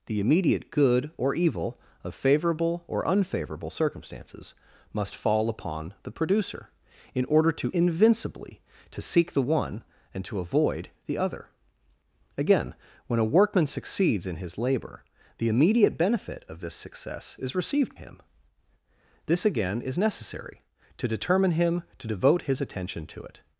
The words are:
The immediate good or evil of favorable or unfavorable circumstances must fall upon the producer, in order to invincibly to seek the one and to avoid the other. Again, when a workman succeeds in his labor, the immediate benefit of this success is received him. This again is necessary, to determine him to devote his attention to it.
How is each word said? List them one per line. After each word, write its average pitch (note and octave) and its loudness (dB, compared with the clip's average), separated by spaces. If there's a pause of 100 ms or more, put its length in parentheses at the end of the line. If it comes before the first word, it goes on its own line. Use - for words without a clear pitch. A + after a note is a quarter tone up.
The G#2+ -2
immediate B2+ 2
good C3+ 2
or C3 -2
evil A#2+ -2 (240)
of F#2 -8
favorable E3 2
or G#2 -2
unfavorable F2 -2
circumstances - -6 (400)
must G#2 -2
fall A2 2
upon E2 -6 (100)
the - -8
producer, - -2 (440)
in B2+ 0
order D#3+ 4
to - -4
invincibly F3 2 (300)
to G#2 -6
seek - 2
the C#3 2
one A#2 -2 (300)
and F#2+ -4
to G2+ -4
avoid F2+ 0 (160)
the - -2
other. - -6 (880)
Again, D3 2 (340)
when A#2 2
a A2 2
workman F#3 4
succeeds B2 0
in E2+ -4
his F2+ -8
labor, B2 -2 (340)
the A#2 0
immediate D#3 4
benefit F#3+ -2
of F2 -12
this E2+ -8
success - -10
is C3 -6
received B3+ 0
him. - -16 (1040)
This F3 2
again A#2 0
is C3 -4
necessary, - -4 (360)
to C3 -2
determine F3+ 2
him E3+ 0 (160)
to - -10
devote B2 2
his C3+ -2
attention F2 -6
to - -14
it. - -16 (200)